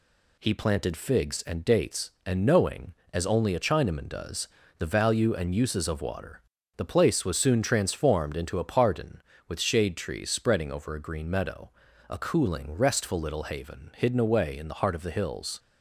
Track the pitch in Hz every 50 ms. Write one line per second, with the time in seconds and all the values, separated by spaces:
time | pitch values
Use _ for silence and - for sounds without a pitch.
0 | _ _ _ _ _ _ _ _ - 107 95 - - 113 101 101 - 92 85 -
1 | - - 131 101 76 73 - - - - 87 82 82 - 117 101 73 - - -
2 | - - _ _ _ 95 95 92 98 117 165 180 113 73 - - - - - _
3 | _ _ - 90 87 92 107 113 110 104 90 82 - - 151 156 143 98 80 -
4 | - - - 50 - - - - - _ _ _ _ _ _ _ - 78 107 107
5 | 107 113 113 113 113 113 107 - 90 87 90 107 127 123 - 101 80 85 78 71
6 | 76 60 55 50 50 - - - _ _ _ _ _ _ _ - 98 - - 170
7 | 180 123 - - - 92 87 - - 139 123 113 107 - 123 107 101 92 - -
8 | - 139 107 85 76 76 73 82 87 - - 90 82 - - 131 123 107 90 -
9 | - - - - _ _ - - _ _ 87 - - - - 117 107 98 87 -
10 | - - 67 52 - - - - _ - 107 85 78 71 69 73 - - 76 76
11 | 76 - 80 78 78 82 92 95 92 85 - - - - _ _ _ _ _ _
12 | _ - - - - - - 170 139 95 82 65 67 73 78 90 127 139 - -
13 | - - 98 85 78 76 73 78 76 - 82 69 67 - - - 76 80 - -
14 | - 123 123 123 117 110 113 110 90 76 67 71 78 78 - - - 98 87 80
15 | 82 87 - 104 98 78 58 50 50 - - - _ _ _ _